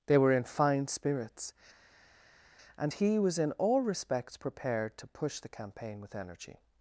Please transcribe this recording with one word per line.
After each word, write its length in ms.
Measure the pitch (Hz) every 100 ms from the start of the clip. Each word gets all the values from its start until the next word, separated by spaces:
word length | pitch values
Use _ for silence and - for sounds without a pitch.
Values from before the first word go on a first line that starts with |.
| -
They 100 | 143
were 140 | 135
in 120 | 131
fine 440 | 123 - 147 139 139
spirits, 640 | - 143 143 110 - - _ - - - - - - - - - - - -
and 160 | 151
he 260 | - 202 214
was 220 | 190 170
in 120 | 151
all 280 | - 196 262
respects 560 | 240 185 - 127 -
prepared 640 | - 139 - 131 113 110 -
to 100 | -
push 320 | - 147 -
the 100 | -
campaign 520 | - 104 - 113 104
with 160 | 101 104
energy. 460 | 92 87 - - _ _